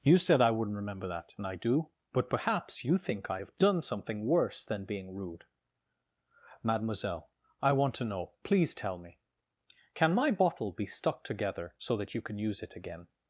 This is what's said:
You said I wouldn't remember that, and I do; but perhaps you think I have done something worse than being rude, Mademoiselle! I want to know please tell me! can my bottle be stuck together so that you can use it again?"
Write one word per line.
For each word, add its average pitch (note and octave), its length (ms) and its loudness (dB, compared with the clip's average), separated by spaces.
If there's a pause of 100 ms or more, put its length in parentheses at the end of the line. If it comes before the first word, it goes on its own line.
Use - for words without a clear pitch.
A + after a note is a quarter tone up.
You D#3+ 140 8
said D#3+ 240 6
I A#2 100 8
wouldn't A2 240 0
remember G2+ 320 -6
that, E2+ 300 -6
and G#2 80 -6
I F#2+ 100 -4
do; B2+ 340 2 (220)
but - 180 0
perhaps - 540 -2
you D3+ 140 2
think G#2 320 -4
I F#2 120 -2
have - 180 -10
done F#3+ 240 4
something G#2+ 440 -4
worse C3+ 400 0
than G2+ 200 -4
being F#2+ 280 -6
rude, F#2 320 -8 (1160)
Mademoiselle! G#2+ 680 -2 (300)
I C#3 120 4
want C#3 220 2
to B2+ 100 -4
know G2 280 -4 (100)
please F#3 320 2
tell F#2+ 220 -4
me! F2 220 -16 (760)
can E3 200 4
my C#4 160 2
bottle F3 400 0
be G2 160 -4
stuck - 380 -4
together G2 520 -4
so - 180 -2
that G2+ 180 -6
you A2+ 60 -4
can G#2 180 -8
use G#2 240 -2
it - 140 -12
again?" F2 320 -12 (220)